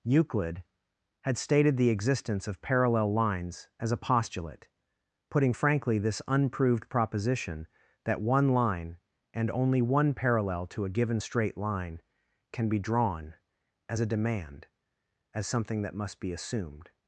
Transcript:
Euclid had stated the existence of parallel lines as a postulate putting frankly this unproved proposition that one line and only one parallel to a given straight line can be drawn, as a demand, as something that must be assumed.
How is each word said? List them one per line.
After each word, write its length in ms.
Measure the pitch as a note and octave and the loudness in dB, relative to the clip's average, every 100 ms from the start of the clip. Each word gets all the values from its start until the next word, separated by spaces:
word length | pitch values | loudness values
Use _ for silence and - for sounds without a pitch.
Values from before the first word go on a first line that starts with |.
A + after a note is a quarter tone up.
Euclid 600 | A#2 C#3+ E3 G#2+ E2 F2 - _ _ _ _ _ | 4 4 4 0 -2 -6 -12 _ _ _ _ _
had 160 | - B2+ | -4 -4
stated 400 | - D3 D3 B2+ | 2 4 4 4
the 120 | B2 | 4
existence 580 | G#2+ G#2+ C3+ - G2+ G#2+ | 4 0 0 -2 -4 -4
of 140 | F#2+ | -8
parallel 520 | - B2+ B2+ A2+ G#2 | 0 2 4 4 2
lines 560 | G#2+ A2 F#2 F2 - - _ | 2 0 0 -6 -10 -20 _
as 120 | A#2 | -4
a 60 | A#2 | -2
postulate 680 | - B2 A2 - E2 - - _ _ _ _ _ _ | 2 2 2 -6 -10 -12 -20 _ _ _ _ _ _
putting 220 | D3 C3+ | 2 2
frankly 480 | A#2 D3 D3 B2 G#2+ | 2 2 2 2 0
this 240 | G#2+ - - | 0 -4 0
unproved 640 | C3+ C3+ - C3 A#2+ - | 2 2 2 2 2 0
proposition 800 | B2 A2 G#2+ G#2+ B2+ - D#2+ E2 _ _ _ | -2 0 0 -2 -2 -4 -8 -10 _ _ _
that 160 | - G#2+ | -4 -2
one 320 | G#2+ C3+ C#3 | 2 2 4
line 440 | B2+ A#2 F2+ E2 E2 _ _ _ | 4 2 -2 -6 -12 _ _ _
and 180 | A2+ A2+ | -4 -2
only 300 | B2 C3 C3 | 0 2 2
one 340 | A#2+ C#3 D3+ | 2 2 2
parallel 520 | C3 B2+ A#2 G2+ F2 F2+ | 2 2 2 0 -4 -6
to 180 | - | -4
a 40 | G2 | -2
given 320 | G2 A2+ A2+ | 0 0 0
straight 400 | - A#2+ G#2+ - | -2 -2 -2 -2
line 420 | G#2 G2 F2 E2+ _ _ _ _ _ | -4 -4 -6 -10 _ _ _ _ _
can 180 | - A2+ | -4 0
be 80 | G#2+ | 0
drawn, 560 | G2 A#2 A2+ E2 D#2 - _ _ _ _ - | 0 2 2 0 -10 -16 _ _ _ _ -8
as 100 | A2 | -4
a 80 | A2 | -2
demand, 600 | G#2+ A2+ A2 D2+ C#2 - _ _ _ _ _ _ | 0 0 -2 -6 -16 -20 _ _ _ _ _ _
as 120 | G#2+ G#2 | -8 -2
something 360 | A#2+ A2 A2 | -2 -2 -4
that 120 | G2+ | -4
must 260 | G2+ G2+ - | -6 -8 -6
be 120 | F#2 | -8
assumed. 580 | E2+ - A#2 E2 D2 - _ | -8 -6 -6 -6 -12 -20 _